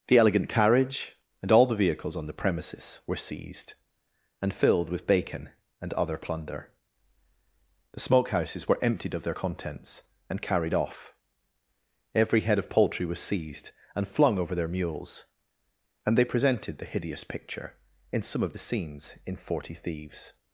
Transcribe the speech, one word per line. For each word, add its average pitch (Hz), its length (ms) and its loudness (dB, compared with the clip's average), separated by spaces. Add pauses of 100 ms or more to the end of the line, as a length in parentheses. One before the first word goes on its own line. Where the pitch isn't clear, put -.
The 120 100 8
elegant 104 320 6
carriage 123 680 2 (240)
and 95 100 0
all 117 140 10
the 123 100 0
vehicles 87 400 0
on 78 120 -6
the 76 60 -8
premises - 720 -2
were 90 80 -2
seized - 600 -6 (680)
and 98 120 -2
filled 92 360 2
with 87 180 -4
bacon 90 420 0 (320)
and 87 120 -8
other 80 240 -2
plunder. 80 540 -8 (1200)
The - 60 -8
smokehouses 101 680 0
were 98 140 2
emptied 98 320 -2
of 85 100 -6
their 85 100 -4
contents - 720 -6 (260)
and 95 120 -4
carried 85 320 0
off. - 400 -4 (1000)
Every 110 260 4
head 101 180 2
of 92 100 -6
poultry 98 360 2
was 85 140 -2
seized 80 520 -4 (240)
and 101 120 -2
flung 123 320 2
over 90 160 -2
their 85 120 -2
mules, 85 580 -4 (800)
and 110 120 2
they 123 80 4
presented 120 540 -2
the - 60 -10
hideous 82 380 -6
picture - 540 -10 (340)
in 92 120 -2
some - 200 4
of 85 100 -2
the - 80 -6
scenes 78 680 0
in 92 100 -6
'Forty - 380 -8
Thieves.' 76 600 -10 (200)